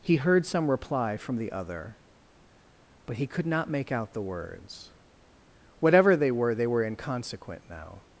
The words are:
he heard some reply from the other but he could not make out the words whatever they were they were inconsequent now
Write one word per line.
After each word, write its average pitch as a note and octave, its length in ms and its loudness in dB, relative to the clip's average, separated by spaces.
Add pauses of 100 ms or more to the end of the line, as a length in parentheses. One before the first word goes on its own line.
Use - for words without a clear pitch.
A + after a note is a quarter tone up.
he E3+ 140 2
heard E3+ 320 4
some D#3+ 220 0
reply B2+ 460 0
from A#2+ 220 -6
the A2+ 140 -4
other F2 460 -8 (1080)
but A2+ 120 -8
he C3+ 100 -2
could E3 180 -4
not D#3+ 240 0
make C#3+ 220 -4
out A#2 220 -2
the A2 80 -4
words F2 720 -10 (880)
whatever F#3 360 8
they D3 160 2
were A#2+ 240 2
they A#2 120 0
were A#2+ 160 2
inconsequent A2 880 -8
now E2+ 320 -14 (180)